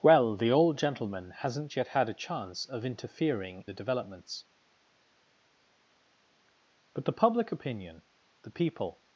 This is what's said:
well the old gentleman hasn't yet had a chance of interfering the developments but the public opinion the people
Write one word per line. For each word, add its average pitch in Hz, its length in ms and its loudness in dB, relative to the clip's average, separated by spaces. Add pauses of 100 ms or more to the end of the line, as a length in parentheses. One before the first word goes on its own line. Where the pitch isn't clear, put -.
well 131 320 8
the 113 160 2
old 156 260 4
gentleman 101 540 -4
hasn't 139 440 -6
yet 127 140 -2
had 127 200 2
a 107 40 -4
chance 101 520 -8
of 120 180 -6
interfering 113 840 -4
the 98 60 -12
developments 98 720 -6 (2500)
but 147 120 -6
the 147 80 2
public 226 400 2
opinion 95 500 -8 (400)
the 110 80 -14
people 110 500 -2 (140)